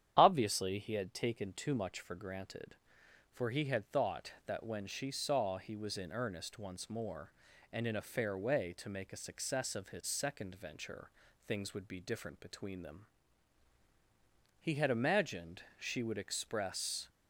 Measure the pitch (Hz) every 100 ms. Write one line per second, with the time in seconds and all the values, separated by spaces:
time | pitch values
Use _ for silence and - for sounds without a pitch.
0 | _ - 175 170 104 - 95 101 - 104
1 | 92 - 120 113 98 - - 131 92 -
2 | - 87 95 95 92 - - - _ -
3 | - - _ - 120 135 143 123 - 143
4 | 107 78 - - - 101 110 107 98 -
5 | 135 - - 139 101 92 - 107 107 101
6 | 87 104 123 85 - - 101 92 - 110
7 | 110 78 76 - - - - 113 117 107
8 | - - 107 95 107 143 87 90 - 98
9 | 98 - - - - 131 127 107 92 -
10 | - - 143 - 95 92 87 76 - -
11 | - - - _ - 104 98 104 95 92
12 | 90 113 - 73 - - 101 92 82 82
13 | 107 _ _ _ _ _ _ _ _ _
14 | _ _ _ _ _ _ - 143 147 117
15 | 139 202 170 90 82 90 - - - 131
16 | 113 104 95 - - 110 95 - - -
17 | - _